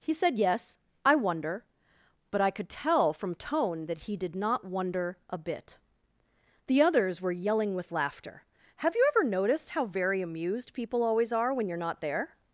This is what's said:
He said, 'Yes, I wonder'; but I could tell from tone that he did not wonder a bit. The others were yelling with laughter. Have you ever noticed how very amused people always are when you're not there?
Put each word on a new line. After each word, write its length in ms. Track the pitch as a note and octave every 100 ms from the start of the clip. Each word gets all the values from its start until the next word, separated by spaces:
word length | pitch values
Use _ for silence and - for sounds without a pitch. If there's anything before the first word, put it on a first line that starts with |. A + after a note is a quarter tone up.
He 120 | -
said, 240 | D#4 F4+ A#3
'Yes, 420 | F#3+ F3+ - - _ _
I 100 | C4+
wonder'; 480 | D4 G3 E3 D3+ G3 _ _ _ _ _ _ _
but 100 | G3+
I 100 | G3
could 160 | F#3+ F#3
tell 460 | - D4 E4 E3+
from 240 | D#3 F#3+ E3+
tone 500 | - D#4 G#3+ E3 D#3+
that 140 | D#3+
he 160 | - G3+
did 180 | F3+
not 300 | F3 G#3 B3
wonder 540 | F#3+ F#3 F#3 F3+ F3 F#3 -
a 100 | F3+
bit. 400 | D#3+ D3+ - - _ _ _ _ _ _ _ _ -
The 140 | C4
others 380 | D#4+ D#4 F#3 F3+
were 120 | F3+
yelling 440 | F3 G3 A3 G#3 F#3
with 160 | -
laughter. 520 | E3+ C#3+ - - - _ _ _ -
Have 180 | D#4+ G4
you 100 | C#5
ever 140 | C5+ C#4+
noticed 440 | F#3+ G3+ D#4 -
how 140 | D#4+ A#3
very 360 | F3+ F#3 F#3+
amused 520 | F3 E3 E3+ A3+ B3
people 300 | - A#3 A#3+
always 280 | A#3 A3 A#3
are 220 | A3+ A#3+
when 140 | C4+ G#3
you're 80 | E3+
not 240 | E3+ -
there? 300 | D3+ - D#4 _ _